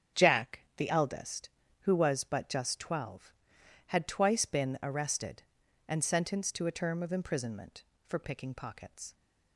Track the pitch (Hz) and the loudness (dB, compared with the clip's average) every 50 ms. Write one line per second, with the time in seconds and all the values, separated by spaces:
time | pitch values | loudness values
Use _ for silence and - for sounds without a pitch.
0 | _ _ _ - 180 165 135 113 120 _ - - _ _ _ - 151 - 165 165 | _ _ _ 6 8 8 8 6 0 _ -14 -20 _ _ _ -4 -2 2 4 4
1 | 147 131 - - - - - - - - _ _ _ _ _ _ _ 202 185 170 | 4 2 0 -8 -10 -10 -10 -12 -12 -16 _ _ _ _ _ _ _ 2 4 6
2 | 165 147 139 131 - _ 147 131 - - - 135 123 - - _ - - 165 151 | 6 4 4 0 -2 _ -4 -4 -2 -2 -4 -4 -2 -2 -6 _ -6 -6 -4 -4
3 | 123 104 95 98 - - _ _ _ _ _ - - - - - _ - - 175 | -4 -6 -10 -16 -18 -20 _ _ _ _ _ -20 -20 -20 -20 -20 _ -2 -2 0
4 | 165 - - - 196 202 226 226 - - - 143 135 131 131 - - 143 135 147 | 0 -2 0 4 4 4 4 2 0 0 0 0 0 0 -2 -4 -6 -4 -4 -4
5 | 147 139 - - - 90 - - _ _ _ _ _ _ _ _ _ - 156 160 | -2 -2 -4 -4 -4 -6 -8 -12 _ _ _ _ _ _ _ _ _ -4 -2 -2
6 | - - - 170 170 - 202 196 196 - - - 175 170 165 - 180 165 165 170 | 0 2 2 2 2 0 -2 -2 -2 -4 -4 -2 -2 -2 -2 -2 -2 -2 -2 -2
7 | 175 160 185 185 180 - - 135 123 117 110 98 98 - _ - - _ _ _ | -2 -2 -2 -4 -2 -2 -2 -2 -2 -4 -6 -8 -10 -14 _ -20 -20 _ _ _
8 | _ _ - 165 - - 139 - - 131 127 - - 117 - - - - _ - | _ _ -6 -4 -4 -6 -8 -6 -8 -8 -8 -8 -10 -10 -10 -12 -16 -18 _ -14
9 | - - - _ _ _ _ _ _ _ _ | -16 -16 -16 _ _ _ _ _ _ _ _